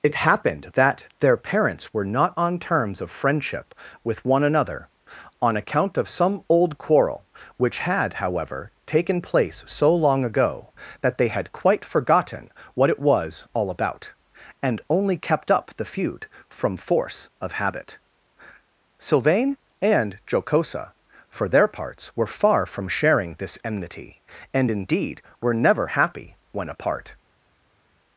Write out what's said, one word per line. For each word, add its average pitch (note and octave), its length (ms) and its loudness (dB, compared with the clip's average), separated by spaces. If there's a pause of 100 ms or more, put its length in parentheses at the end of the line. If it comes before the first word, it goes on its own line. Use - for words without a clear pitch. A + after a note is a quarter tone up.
It D3 120 2
happened D3 580 0
that - 460 2
their B2+ 180 4
parents - 560 -2
were G#2 120 -2
not C3+ 300 0
on F3 220 0
terms B2 440 -2
of F2 100 -8
friendship - 640 -2 (280)
with A2+ 220 -4
one C3+ 180 4
another, C#3 460 0 (500)
on A#2 160 2
account D3+ 400 -2
of A2+ 140 -2
some F#3+ 400 0
old E3+ 300 4
quarrel, B2 480 2 (300)
which B2 200 2
had, D#3+ 380 -2
however, E2+ 560 -4 (160)
taken E3+ 340 2
place B2+ 460 0
so D#3 280 2
long C#3 300 2
ago, G#2+ 480 0 (280)
that B2+ 180 0
they B2 80 4
had G2+ 240 -4
quite - 340 2
forgotten D3+ 640 0 (260)
what C3+ 160 4
it - 80 -2
was B2+ 560 0
all G#2 160 0
about, - 420 -6 (480)
and B2 260 -2
only F#3+ 300 0
kept - 320 -2
up - 280 0
the - 140 -8
feud C3+ 360 -6 (200)
from G2 300 -4
force - 540 -4 (100)
of F#2 120 -8
habit. - 440 -6 (1000)
Sylvain F#3 580 0 (240)
and C3+ 380 0 (120)
Jocosa - 640 -2 (340)
for - 220 -6
their D3 180 4
parts - 480 -12
were A2+ 120 0
far D3 400 2
from G2 200 -8
sharing G#2 520 0
this - 260 -6
enmity, F2+ 560 -8 (320)
and C3 180 0
indeed G#2 540 -4 (180)
were A#2+ 140 0
never A#2 400 0
happy C#3+ 420 -2 (140)
when F#2 180 -6
apart. D2 460 -6 (1000)